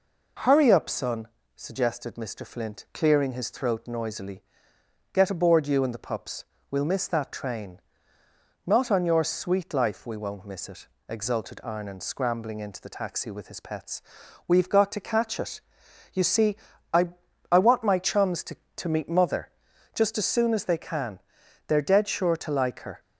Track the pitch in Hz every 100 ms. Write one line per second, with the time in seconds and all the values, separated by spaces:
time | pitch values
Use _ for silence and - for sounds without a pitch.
0 | _ _ _ - - 294 277 175 - -
1 | 127 113 110 _ _ _ - 120 120 -
2 | 117 110 110 - 120 - 110 107 - -
3 | 156 147 135 123 120 - 127 113 - 120
4 | 113 104 98 95 _ _ _ _ _ _
5 | _ - 185 175 170 165 143 139 131 110
6 | - 113 - - - _ _ 139 147 185
7 | - 160 135 - 135 117 98 90 _ _
8 | _ _ _ _ _ _ - 220 262 196
9 | 175 165 151 - - 185 - 143 117 -
10 | 123 110 104 101 101 95 - 95 - _
11 | - 117 110 117 - 117 - 107 101 95
12 | - - 123 117 110 107 104 - 101 -
13 | 107 - - 101 - 101 - 101 - -
14 | _ - - - - 180 180 202 196 208
15 | - 220 233 - 113 - _ _ _ -
16 | - - 175 - 214 202 - _ _ 175
17 | 180 - _ _ _ 180 208 247 220 185
18 | - 208 196 175 - - _ - 165 156
19 | - 170 175 98 - _ _ _ _ -
20 | 220 - - - 233 220 - 165 - 156
21 | 120 95 _ _ _ _ - 151 143 196
22 | 202 - 180 165 - 139 127 - 104 87
23 | _